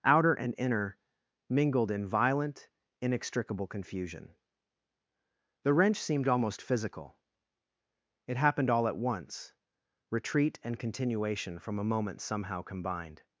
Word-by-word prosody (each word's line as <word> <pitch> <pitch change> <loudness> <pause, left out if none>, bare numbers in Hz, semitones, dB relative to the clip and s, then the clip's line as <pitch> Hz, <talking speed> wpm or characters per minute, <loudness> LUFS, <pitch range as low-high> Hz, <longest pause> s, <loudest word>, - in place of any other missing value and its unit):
Outer 165 +1 +8
and 125 -3 -3
inner 105 -6 0 0.5
mingled 130 -4 +3
in 100 -1 -2
violent, 135 +8 +1 0.3
inextricable 120 -5 -2
confusion. 90 -4 -8 1.3
The 145 - +5
wrench 195 +7 +6
seemed 145 -3 0
almost 125 -5 +2
physical. 110 -6 -3 1.1
It 125 0 -4
happened 145 -2 +4
all 115 -1 +4
at - - -2
once, 120 -7 -4 0.6
retreat 145 +6 +1
and 120 0 -5
continuation 105 -6 -2
from 105 +3 -5
a 100 - -3
moment 110 -2 -1
somehow 100 -4 -4
combined. 90 -4 -7
115 Hz, 115 wpm, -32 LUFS, 100-130 Hz, 1.3 s, Outer